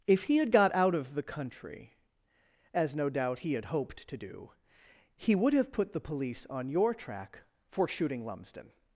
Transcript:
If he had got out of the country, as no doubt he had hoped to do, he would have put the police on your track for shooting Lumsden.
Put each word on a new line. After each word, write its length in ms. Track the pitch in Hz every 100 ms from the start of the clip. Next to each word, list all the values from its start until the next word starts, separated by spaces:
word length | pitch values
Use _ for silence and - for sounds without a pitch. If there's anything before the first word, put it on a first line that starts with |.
| -
If 160 | 190
he 140 | - 302
had 140 | 277
got 220 | 214 196
out 220 | 185 185
of 200 | 170 131
the 80 | 143
country, 680 | - - 127 - - - 110 _ _ _ _ _ _ _ _
as 220 | 180 160
no 140 | 147 143
doubt 300 | 139 127 127
he 140 | 165
had 120 | 127
hoped 420 | 110 156 127 - -
to 100 | 123
do, 340 | 98 98 - _ _ _ - - _
he 200 | _ -
would 180 | 196 247
have 180 | 285 -
put 220 | - 196
the 60 | 160
police 480 | - 147 131 120 -
on 200 | 131 127
your 240 | 160 220
track 500 | 233 - 101 95 - _ _ _
for 180 | - 175
shooting 380 | - 156 127
Lumsden. 460 | 113 95 92 - 113 _ _